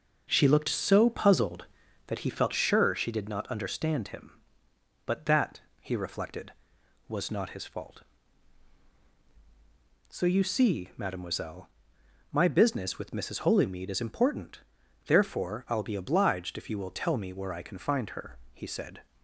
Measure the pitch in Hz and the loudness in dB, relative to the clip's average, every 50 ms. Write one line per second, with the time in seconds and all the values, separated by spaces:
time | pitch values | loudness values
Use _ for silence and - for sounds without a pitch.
0 | _ _ _ _ _ - - - 147 131 143 147 - - - - - - 196 202 | _ _ _ _ _ -2 2 4 6 6 6 6 4 0 -4 -4 4 6 6 8
1 | 226 240 233 - - 202 190 135 110 87 92 - - - - _ _ _ _ _ | 8 6 2 4 6 6 6 6 4 -2 -2 -10 -14 -18 -20 _ _ _ _ _
2 | _ - 127 - - 131 - - 127 - - - - - 202 214 175 101 92 - | _ -6 -6 -2 -2 -4 0 0 0 0 0 -2 0 2 2 4 4 2 0 -2
3 | - 120 110 110 101 107 107 101 - - 120 107 104 95 - - - 160 156 131 | -4 -2 -4 -4 -4 -2 -6 -6 -4 -4 -6 -4 -4 -6 -6 -4 -2 0 0 -2
4 | 98 - - - - - - - _ _ _ _ _ _ _ _ _ _ _ _ | -2 -6 -10 -14 -14 -20 -20 -20 _ _ _ _ _ _ _ _ _ _ _ _
5 | _ - 120 143 156 - 151 151 127 - - - - _ _ _ _ - 123 104 | _ -4 -4 -2 2 2 2 2 2 -2 -6 -20 -20 _ _ _ _ -4 -2 -2
6 | 98 - - - 92 - - - - - - - _ _ _ _ _ _ _ _ | -2 -4 -4 -6 -6 -6 -6 -10 -10 -12 -18 -20 _ _ _ _ _ _ _ _
7 | _ - 113 101 - - 110 104 95 - - 98 - - - - - - - - | _ -6 -6 -6 -4 -4 -4 -4 -4 -6 -8 -12 -12 -8 -8 -10 -10 -10 -16 -20
8 | - _ _ _ _ _ _ _ _ - - - - - - _ _ - _ _ | -20 _ _ _ _ _ _ _ _ -20 -20 -20 -20 -20 -20 _ _ -20 _ _
9 | _ _ _ _ _ _ _ - - - - _ _ - _ _ _ _ _ _ | _ _ _ _ _ _ _ -20 -20 -20 -20 _ _ -20 _ _ _ _ _ _
10 | _ _ - - 180 180 180 196 190 - - - 262 226 151 101 90 - - - | _ _ -6 0 0 2 4 2 2 0 2 4 4 4 4 0 -4 -8 -8 -6
11 | 107 95 90 90 90 87 - - 87 80 82 90 - _ _ _ _ _ _ _ | -6 -4 -4 -6 -6 -6 -6 -6 -6 -8 -10 -14 -16 _ _ _ _ _ _ _
12 | _ _ _ _ _ _ - 143 170 175 123 160 220 233 - 110 92 95 - - | _ _ _ _ _ _ 0 2 2 4 6 6 4 4 4 -2 -4 -4 -6 -6
13 | 101 - - 107 - - 101 - - 170 226 208 135 95 92 90 92 95 98 - | -8 -6 -4 -6 -6 -6 -8 -2 2 2 4 4 2 2 -2 -6 -6 -4 -4 -4
14 | 120 113 - - 240 285 247 107 87 - - - _ _ _ _ _ _ _ _ | -4 -6 0 0 0 0 0 -4 -10 -12 -16 -20 _ _ _ _ _ _ _ _
15 | _ - 143 185 208 - - 107 92 87 101 123 - - 123 110 98 - 107 98 | _ 4 4 4 4 4 -2 -4 -2 -2 -4 -8 -4 -2 -2 -2 0 -2 -4 -4
16 | 92 110 151 190 202 156 101 92 87 - - 107 - - 110 101 95 90 - - | -2 0 2 4 4 2 2 0 -4 -8 -10 -8 -6 -4 -4 -4 -4 -6 -6 -4
17 | - 170 151 117 98 92 92 95 95 95 87 87 85 - 101 92 - - 143 135 | -2 -2 -2 -2 -2 -6 -6 -6 -4 -4 -6 -6 -8 -10 -12 -6 -4 -2 -2 -2
18 | 113 98 - - - - - - - - - - 113 95 - - - 95 95 - | -2 -4 -8 -10 -10 -10 -16 -16 -20 -20 -12 -10 -10 -8 -6 -8 -8 -10 -12 -18
19 | - _ _ _ | -20 _ _ _